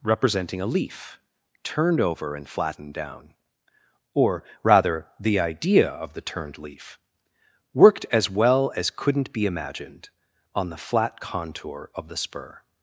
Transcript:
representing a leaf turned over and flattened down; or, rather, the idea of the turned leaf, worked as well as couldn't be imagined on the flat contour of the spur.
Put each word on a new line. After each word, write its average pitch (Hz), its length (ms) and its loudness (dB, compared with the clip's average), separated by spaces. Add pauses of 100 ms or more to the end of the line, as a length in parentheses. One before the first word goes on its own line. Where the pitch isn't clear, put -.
representing 98 580 0
a 95 40 -4
leaf - 540 -6 (440)
turned 160 380 0
over 78 340 -2
and 73 140 -12
flattened 78 440 -6
down; 71 400 -12 (800)
or, 101 300 0 (200)
rather, 90 440 4 (120)
the 101 200 0
idea 90 480 2
of 76 260 -10
the 80 80 -10
turned 76 360 -10
leaf, 73 420 -16 (760)
worked 180 380 8
as 113 180 2
well 127 460 2
as 90 140 -4
couldn't 139 420 -2
be 107 140 -2
imagined 73 640 -8 (440)
on 92 160 -2
the 82 80 -10
flat - 440 -2
contour 78 760 -10
of 78 140 -10
the 82 80 -10
spur. - 440 -12 (220)